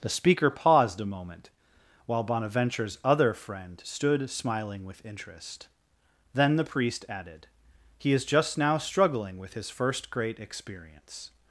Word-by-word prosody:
The - - -6
speaker 170 -5 +4
paused 135 - +5
a - - -6
moment, 90 -3 -11 0.6
while 115 -1 -2
Bonaventure's 115 -2 -2
other 140 -3 +4
friend 95 -5 -13
stood 145 -2 -1
smiling 105 -6 -5
with 95 +3 -17
interest; 105 -3 -13 0.7
then 140 +3 +4
the 160 - +2
priest 125 -6 -3
added, 85 -5 -12 0.5
"He 140 - +1
is 135 -1 +1
just 155 +3 +2
now 150 +1 +3
struggling 145 - 0
with 95 0 -15
his 110 -3 -9
first 130 +1 -3
great 115 -2 -4
experience." 85 -8 -14
115 Hz, 140 wpm, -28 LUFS, 100-140 Hz, 0.7 s, paused